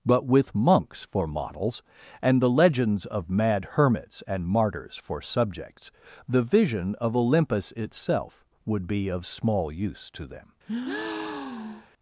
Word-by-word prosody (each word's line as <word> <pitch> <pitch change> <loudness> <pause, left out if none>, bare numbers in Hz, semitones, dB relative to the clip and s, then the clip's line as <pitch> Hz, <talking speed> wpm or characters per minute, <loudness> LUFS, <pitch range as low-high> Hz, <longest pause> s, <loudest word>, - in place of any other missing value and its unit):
But 125 +3 +4
with 135 -1 +4
monks 105 - +3
for - - -1
models, 75 -3 -5 0.4
and 130 0 +4
the 125 - +5
legends 125 - +4
of 105 -5 -6
mad 105 0 +1
hermits 140 -7 +2
and 95 -4 -4
martyrs 105 -2 0
for - - -8
subjects, 105 -8 -4 0.4
the 125 +1 +3
vision 115 - +2
of 115 0 -1
Olympus 120 - +2
itself 110 -2 -4 0.2
would 105 -5 -3
be 100 0 -2
of 90 -1 -5
small 100 -8 -2
use 95 +4 -7
to - - -12
them." - - -18
110 Hz, 135 wpm, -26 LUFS, 95-125 Hz, 0.4 s, the